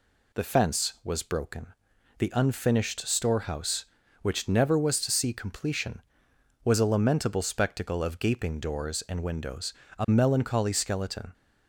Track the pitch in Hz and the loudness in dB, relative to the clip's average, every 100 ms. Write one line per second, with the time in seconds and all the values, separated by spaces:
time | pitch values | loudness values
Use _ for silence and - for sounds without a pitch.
0 | _ _ _ - 101 131 92 - - - | _ _ _ -6 0 2 2 0 -4 -6
1 | - 85 - 82 69 80 82 _ _ _ | -6 -6 -2 -4 -4 -12 -14 _ _ _
2 | _ _ 110 120 135 - 123 117 104 - | _ _ -2 2 0 2 2 2 0 -6
3 | - - 117 113 - 76 - - - _ | -4 0 2 0 -2 -6 -4 -6 -8 _
4 | _ _ 101 - - 101 139 156 151 135 | _ _ -4 -2 2 2 4 2 2 0
5 | - - 127 113 98 - 151 143 - - | 0 0 0 -4 -10 -6 -4 -4 -6 -8
6 | _ _ _ _ _ _ 120 110 107 107 | _ _ _ _ _ _ 2 4 4 4
7 | 110 151 110 98 - - 107 - 90 87 | 4 2 0 -2 -2 0 0 0 -4 -2
8 | 82 85 107 123 87 78 78 73 76 78 | -2 0 0 0 -2 -4 -4 -4 -4 -6
9 | - 87 87 82 71 62 - - - - | -4 -4 -2 -4 -6 -8 -10 -12 -20 -4
10 | 110 110 131 135 127 117 104 101 - 95 | 4 6 6 2 2 0 0 -2 -2 -4
11 | 95 - 87 - _ _ | -4 -8 -12 -18 _ _